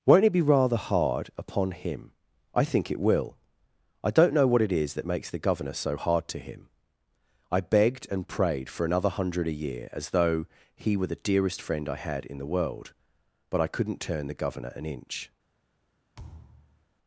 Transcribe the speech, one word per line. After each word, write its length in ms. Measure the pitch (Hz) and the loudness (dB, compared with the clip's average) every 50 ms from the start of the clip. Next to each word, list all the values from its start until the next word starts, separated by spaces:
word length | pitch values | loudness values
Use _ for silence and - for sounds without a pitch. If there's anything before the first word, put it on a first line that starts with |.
| _ | _
"Won't 220 | 127 151 190 214 | 8 8 8 8
it 80 | 220 175 | 4 4
be 80 | 180 | 4
rather 360 | 156 143 147 135 131 123 120 | 4 4 4 4 4 2 2
hard 520 | 104 - - 101 90 80 67 62 71 - - _ | -2 0 0 2 2 4 2 0 -2 -6 -8 _
upon 360 | - - - - 104 95 95 85 | -14 -14 -4 -2 -2 -2 -2 -4
him?" 400 | - - 90 73 57 53 57 _ _ _ _ _ _ _ _ - | -6 -6 -6 -6 -6 -10 -18 _ _ _ _ _ _ _ _ 0
"I 100 | 107 143 | 0 0
think 240 | - - 107 87 - | 2 0 0 0 0
it 100 | - - | -4 0
will. 380 | 92 110 101 78 64 55 - _ _ _ _ _ _ _ _ _ _ _ _ _ - | 2 2 2 2 0 -4 -10 _ _ _ _ _ _ _ _ _ _ _ _ _ -4
I 60 | 104 | 2
don't 240 | 107 - 170 156 139 | 4 6 4 6 4
know 140 | 151 135 | 4 4
what 160 | 127 120 120 110 | 4 4 4 4
it 80 | 95 | 2
is 240 | 92 80 76 71 - | 2 0 0 -2 -4
that 100 | 73 - | -6 -4
makes 240 | 87 90 80 - - | -2 -4 -4 -4 -8
the 80 | - | -10
governor 360 | 80 - 101 90 - 73 69 - | -2 0 0 0 0 -2 -8 -6
so 220 | - - 76 | -4 -4 -4
hard 360 | 73 73 - 87 85 82 82 - | -4 -2 0 0 0 0 -2 -4
to 100 | - 73 | -12 -10
him. 300 | 69 69 53 50 - _ _ _ _ _ _ _ _ _ _ _ _ _ _ _ _ _ | -10 -12 -14 -16 -18 _ _ _ _ _ _ _ _ _ _ _ _ _ _ _ _ _
I 80 | 90 95 | -2 -2
begged 480 | 92 _ 107 104 107 120 131 - - - | 0 _ 4 4 4 4 2 -4 -8 -4
and 200 | 101 95 87 - | -4 -4 -4 -6
prayed 400 | - - 98 85 76 67 65 - | 0 0 2 2 2 -2 -6 -8
for 160 | - - 85 | -4 -2 0
another 240 | 82 87 90 92 98 | 2 2 2 2 0
hundred 400 | - - 92 92 85 90 82 82 | 0 0 -2 -2 0 -2 -2 -2
a 100 | 78 76 | -2 -4
year 300 | 76 69 62 60 57 - | -4 -6 -6 -6 -10 -8
as 200 | - 76 76 - | -10 -10 -8 0
though 360 | - 90 87 85 82 82 80 _ _ _ _ _ _ | 2 2 4 4 2 0 -4 _ _ _ _ _ _
he 180 | _ - 107 104 | _ -2 -2 0
were 160 | 98 92 85 | 0 -2 -4
the 140 | 101 - _ | -4 -6 _
dearest 360 | 107 98 98 95 92 - - | 2 2 2 2 0 -2 -6
friend 280 | - - 82 76 76 73 | -4 -4 -4 -2 -2 -4
I 80 | 69 | -6
had 280 | - - 85 73 69 - | -6 -6 -6 -6 -6 -6
in 140 | - 69 69 | -8 -10 -10
the 140 | 69 73 | -6 -4
world; 400 | 85 90 82 69 58 53 53 - _ _ _ _ _ _ _ _ _ _ _ _ | -2 -2 -2 -2 -4 -8 -14 -18 _ _ _ _ _ _ _ _ _ _ _ _
but 100 | 95 87 | 0 0
I 60 | 80 | 0
couldn't 320 | 78 - - 110 104 98 - | 0 0 -4 -2 -2 -4 -6
turn 300 | - - 78 78 73 69 | -4 -4 -4 -4 -4 -6
the 120 | 73 - | -6 -4
governor 280 | 73 71 - 67 60 62 - | -4 -4 -4 -6 -10 -10 -10
an 80 | - 76 | -8 -8
inch. 480 | 78 71 58 - _ - - - - _ _ _ _ _ _ _ _ _ _ _ _ _ _ _ _ _ - - - - - - - - - _ _ _ _ _ _ _ _ _ | -8 -8 -8 -10 _ -10 -12 -12 -14 _ _ _ _ _ _ _ _ _ _ _ _ _ _ _ _ _ -18 -16 -16 -16 -18 -20 -20 -20 -20 _ _ _ _ _ _ _ _ _